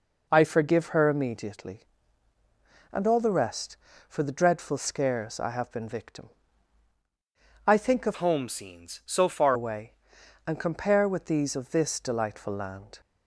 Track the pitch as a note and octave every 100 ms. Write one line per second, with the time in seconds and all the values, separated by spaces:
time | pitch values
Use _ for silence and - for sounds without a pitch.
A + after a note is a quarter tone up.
0 | _ _ _ D#3+ D#3 E3 D3 E3+ D#3+ E3
1 | D3+ C#3+ C3 A2 G#2+ G2 - G2+ _ _
2 | _ _ _ _ _ _ _ _ _ -
3 | G3+ A#3 A3+ F3 A2 - - - _ -
4 | _ - C#3+ C3 F3 E3+ - C#3 - -
5 | C3+ A#2+ A2 - A#2 A#2+ A#2 A#2 A2 A2+
6 | - - - _ _ _ _ _ _ _
7 | _ _ _ _ _ _ - G#3 - B3+
8 | A3 - F3 D3+ A#2+ - G2 F2 E2+ -
9 | - - F3+ - D3 B2 A#2 G#2+ A2+ _
10 | _ - - _ - D#3 F3 D#3+ G3+ G3+
11 | G3+ F3+ - D#3 C#3+ C#3+ B2 E3+ D3+ -
12 | - A#2 G#2+ - - G2+ G2 F#2+ G#2 -
13 | _ _